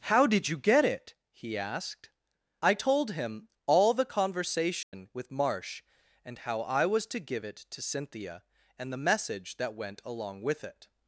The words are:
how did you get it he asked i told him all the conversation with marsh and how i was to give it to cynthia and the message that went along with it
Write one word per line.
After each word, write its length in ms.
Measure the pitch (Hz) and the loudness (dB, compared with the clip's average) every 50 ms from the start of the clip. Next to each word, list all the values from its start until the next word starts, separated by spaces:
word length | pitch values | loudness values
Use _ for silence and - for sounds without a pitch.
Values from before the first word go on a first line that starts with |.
| - | 2
how 220 | - 208 240 277 | 4 6 6 6
did 220 | 247 214 196 - - | 6 4 2 2 0
you 80 | 165 | -6
get 260 | 143 - 202 233 294 294 | 0 4 6 6 6 6
it 300 | 151 107 - _ - _ _ _ _ | 4 0 -2 _ -18 _ _ _ _
he 260 | _ _ - 117 107 | _ _ -8 -4 -4
asked 540 | 101 98 101 117 160 - - - _ - _ _ _ _ _ _ _ _ _ _ _ | -4 -2 -4 -4 -6 -6 -8 -12 _ -18 _ _ _ _ _ _ _ _ _ _ _
i 140 | - 180 202 | 4 4 4
told 380 | 202 - 262 269 285 294 220 | 4 2 2 2 2 2 -2
him 380 | 180 147 127 113 110 110 107 _ _ _ _ | -2 -4 -4 -4 -4 -8 -12 _ _ _ _
all 260 | - 151 175 202 220 233 | 4 6 6 6 6 4
the 200 | 233 262 254 - | 2 -2 0 0
conversation 960 | 214 190 190 180 180 175 - - 165 165 175 175 - - _ - 95 95 _ _ | 0 0 0 0 -4 -4 -2 -2 0 0 0 -2 -4 -8 _ -12 -16 -16 _ _
with 160 | 123 123 _ | -12 -10 _
marsh 540 | 131 135 143 135 107 92 - - - - _ _ _ _ _ _ _ _ _ | -2 0 0 0 0 -4 -6 -10 -12 -14 _ _ _ _ _ _ _ _ _
and 140 | 123 120 - | -16 -16 -10
how 220 | - 123 117 110 | -6 -4 -4 -4
i 260 | 78 85 131 139 156 | -2 0 2 2 2
was 180 | 185 214 220 208 | 4 2 0 -2
to 120 | _ - 233 | _ -8 -8
give 260 | 156 - 131 113 | -6 -4 -6 -4
it 140 | 110 104 - - - _ | -4 -8 -12 -14 -18 _
to 100 | - - | -12 -10
cynthia 640 | - - - 139 143 - - 113 101 90 85 92 _ _ _ _ _ _ _ | -8 -6 -6 -6 -8 -8 -10 -10 -10 -10 -10 -14 _ _ _ _ _ _ _
and 160 | - 127 131 | -12 -8 -8
the 140 | 127 131 143 | -6 -2 2
message 500 | 170 208 208 - - 107 98 90 - - | 2 2 2 0 -6 -6 -6 -8 -12 -8
that 180 | - 123 117 110 | -6 -6 -6 -4
went 260 | 107 107 98 101 - _ | -6 -8 -8 -10 -12 _
along 380 | 123 120 117 110 101 98 98 | -10 -8 -6 -6 -8 -8 -4
with 200 | 107 139 151 - | -4 -4 -4 -4
it 240 | - 101 - _ - _ _ _ _ | -6 -14 -14 _ -20 _ _ _ _